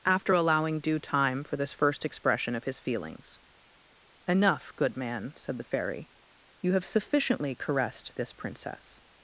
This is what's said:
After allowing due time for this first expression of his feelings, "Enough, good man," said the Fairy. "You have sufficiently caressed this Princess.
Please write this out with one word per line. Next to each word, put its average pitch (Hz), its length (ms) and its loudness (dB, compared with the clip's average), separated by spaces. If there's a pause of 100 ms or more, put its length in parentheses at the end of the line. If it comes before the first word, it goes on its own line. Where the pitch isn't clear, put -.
After 190 280 4
allowing 160 480 4
due 156 200 0
time 139 440 0
for 139 140 -6
this 139 160 -2
first 147 320 2
expression 120 500 0
of 117 80 -4
his 131 160 -6
feelings, - 640 -6 (840)
"Enough, 180 520 2
good 127 180 2
man," 120 400 -4
said 127 220 -8
the 123 60 -8
Fairy. 98 460 -4 (520)
"You 180 100 0
have 185 140 0
sufficiently 202 680 0
caressed - 640 -2
this 123 160 -4
Princess. - 680 -10 (220)